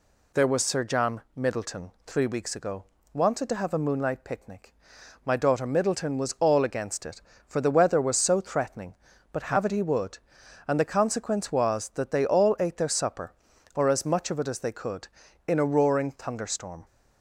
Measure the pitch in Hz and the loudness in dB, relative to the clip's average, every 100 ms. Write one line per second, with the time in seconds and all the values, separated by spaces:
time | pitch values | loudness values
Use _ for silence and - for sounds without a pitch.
0 | _ _ _ - 135 131 - 139 117 131 | _ _ _ 2 2 2 0 -2 -2 0
1 | 120 117 _ - 127 117 107 101 90 _ | 0 -2 _ -4 -2 -2 -8 -10 -12 _
2 | - 147 127 117 - 104 104 98 - _ | -6 -2 0 -2 -6 -10 -8 -10 -12 _
3 | _ 143 180 233 262 214 190 165 147 139 | _ 0 0 0 -4 -4 -2 -2 0 0
4 | 135 131 - 123 - - - _ _ - | -2 -4 -8 -12 -10 -20 -20 _ _ -20
5 | - - - 127 143 123 127 151 190 180 | -20 -10 -2 2 4 2 2 0 0 -2
6 | 156 135 135 - 165 147 131 113 104 - | -4 -4 -4 2 4 4 4 -2 -6 -8
7 | 78 - _ - _ 147 139 147 180 165 | -10 -14 _ -20 _ 0 4 6 6 4
8 | 131 123 - 185 - 151 123 - 90 - | 2 0 2 0 0 -4 -4 -8 -14 -16
9 | _ _ _ 156 - 139 196 202 170 131 | _ _ _ -8 -2 0 0 -2 0 0
10 | 95 - _ - - - - 147 156 196 | -2 -10 _ -20 -20 -14 -2 0 2 2
11 | 214 226 - 208 - 139 117 110 - - | 0 0 -2 -4 0 0 2 0 -4 -6
12 | 135 147 139 175 208 214 175 - 156 - | -2 0 2 4 4 2 -2 -2 -2 0
13 | 123 - 87 _ _ _ _ - 139 135 | -2 -6 -14 _ _ _ _ 0 2 2
14 | 151 175 - 151 135 123 120 - 120 95 | 0 -2 -2 -4 -4 -4 -6 -6 -8 -8
15 | - _ - _ - 160 143 147 143 139 | -12 _ -20 _ -2 0 4 4 4 2
16 | 139 - - 120 107 - 95 85 - _ | -2 -6 -8 -6 -6 -6 -8 -14 -18 _
17 | _ _ | _ _